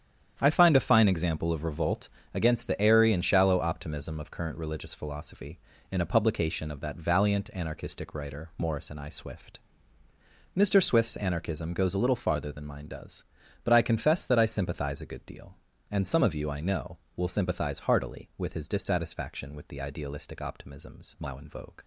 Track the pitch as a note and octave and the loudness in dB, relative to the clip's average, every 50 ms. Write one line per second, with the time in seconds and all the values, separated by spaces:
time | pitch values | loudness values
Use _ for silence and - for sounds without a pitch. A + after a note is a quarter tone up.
0 | _ _ _ _ _ _ _ - - C#3+ - - F3 E3+ D#3 C3+ - - A#2+ A2+ | _ _ _ _ _ _ _ 0 0 2 6 6 6 8 6 4 4 6 6 6
1 | A2 G2+ F2+ E2 E2+ E2+ D#2+ D2+ E2+ E2 E2 D2+ D#2 D#2+ D2 D#2 D#2+ D#2+ G#2+ - | 6 6 4 2 0 0 0 0 0 -2 0 0 -2 -4 0 0 0 0 0 -2
2 | - - - - _ _ - G2+ F#2 A#2+ B2 - - - - - G#2 G#2+ A2+ A2+ | -6 -20 -20 -20 _ _ -4 2 4 4 4 2 0 -2 0 2 4 6 6 6
3 | A2+ A2+ G#2+ F2 - - - F#2+ F#2+ F#2+ F#2 F2 C#2+ E2 D#2+ - - D#2+ D2+ D2 | 6 6 4 2 2 2 4 4 6 6 4 2 2 0 -2 -2 -4 -4 -4 -4
4 | C#2 E2 D#2+ D#2 D2+ - - - E2+ E2 C2 C#2+ D#2+ D#2 D#2 D2+ D2+ D2+ - - | -4 -4 -6 -6 -6 -8 -6 -6 -4 -4 -4 -4 -4 -4 -4 -6 -6 -10 -8 -8
5 | E2 D2 D2 D2 D2 - E2+ - D2+ D2 E2 - _ _ - - _ _ F#2+ F2+ | -8 -6 -6 -8 -8 -10 -12 -12 -12 -12 -12 -14 _ _ -20 -20 _ _ -2 -2
6 | F2 - - A2+ G#2 A2 - - E2 D#2+ - - E2 D2+ D2+ C#2+ D2 D2+ C#2 D#2+ | -2 2 2 2 2 2 0 2 -2 0 0 -4 -6 -6 -6 -6 -6 -8 -8 -4
7 | D#2+ E2+ E2+ F#2 G#2 G#2 G2+ G2+ G2 - - F#2+ E2+ D#2+ D#2 - - D2+ - - | -2 2 2 4 4 2 2 0 -2 -4 -6 -4 -4 -4 -4 -6 -6 -8 -6 -6
8 | - - - D2+ C#2+ C#2 C#2 D2 E2 D#2+ - - E2+ E2 D2+ C#2+ - - D2+ D2 | -8 -8 -8 -8 -8 -6 -8 -10 -10 -12 -6 -4 -2 -2 -2 -2 -4 -8 -8 -8
9 | D2 D2 - - - - C2+ - - - - - _ _ _ _ _ _ _ _ | -8 -8 -10 -10 -10 -10 -12 -12 -16 -20 -20 -20 _ _ _ _ _ _ _ _
10 | - _ _ _ _ _ - _ - _ _ F3 G3+ - - G3 F3+ - - A2+ | -20 _ _ _ _ _ -20 _ -20 _ _ 2 2 4 4 4 4 6 4 4
11 | A2 - - - G2+ F#2 F2+ E2 - - D#2+ D2+ E2 E2 F2 F2+ F#2+ F#2 F#2 G2 | 4 4 -2 0 0 0 0 0 -2 -4 -4 -4 -4 -4 0 0 0 2 2 2
12 | A2+ C3 B2+ - - - D#2 D2+ C#2 D2 C#2+ D2 D2 D2 C#2+ C#2+ D2 - - C#2+ | 2 2 0 0 0 0 0 0 -2 -6 -8 -8 -10 -10 -10 -10 -10 -10 -12 -12
13 | - - - - - _ _ _ _ - _ _ _ - A#2+ A#2+ A#2 - A2+ A2 | -12 -12 -14 -16 -16 _ _ _ _ -20 _ _ _ 4 6 6 6 4 0 2
14 | - D3+ D#3+ - - - B2+ A2+ A2+ G#2+ - - F#2 E2 E2 - D2+ C#2+ C#2+ - | 4 2 2 2 2 2 4 4 4 2 2 0 0 -2 -2 -2 -2 -4 -4 -6
15 | D#2 - C2 B1+ _ - - - F#2+ F2+ F#2 _ _ _ _ _ _ _ G#2 G2+ | -8 -10 -10 -12 _ -14 -16 -14 -16 -18 -20 _ _ _ _ _ _ _ -2 0
16 | F#2+ - - E3 D3 G2 D2+ D2+ D2 D2 C#2+ D2 D#2 F#2 G2 D#2 - - - _ | 0 2 2 4 2 2 2 0 -2 -2 -4 -2 -2 -2 -2 -2 -4 -8 -12 _
17 | _ _ _ - F2+ F2+ - G#2+ F#2 F2 F2 - E2 C#2+ C#2+ - - - B2 F#2+ | _ _ _ -4 -2 0 0 0 0 -2 -2 -2 -2 -2 -2 -4 0 2 2 2
18 | C#2 A#1+ B1+ - - _ _ - F#2 E2 - E2 D2+ - G#2+ G2 - G2+ F#2+ E2+ | 2 -2 -8 -12 -16 _ _ -6 -6 -4 -4 -4 -4 -2 -2 -2 0 0 0 0
19 | E2 - - - C#2 C2 - - - C#2 D2 D2 - _ D2+ C2+ C2+ C#2+ C#2+ D2+ | -2 -4 -4 -6 -6 -8 -8 -10 -10 -8 -10 -12 -12 _ -8 -8 -8 -6 -6 -6
20 | D2 C#2+ C#2+ C#2+ - - D#2 - C#2+ C2 - - - C#2+ C#2 C#2+ D#2 C2+ - - | -6 -6 -4 -6 -6 -6 -6 -8 -8 -8 -8 -10 -14 -14 -14 -12 -14 -14 -14 -12
21 | - - - _ D#2 C#2+ C2+ C#2 D2 D2 - B1 - - _ - - | -12 -12 -10 _ -8 -8 -8 -8 -12 -10 -10 -12 -12 -12 _ -20 -20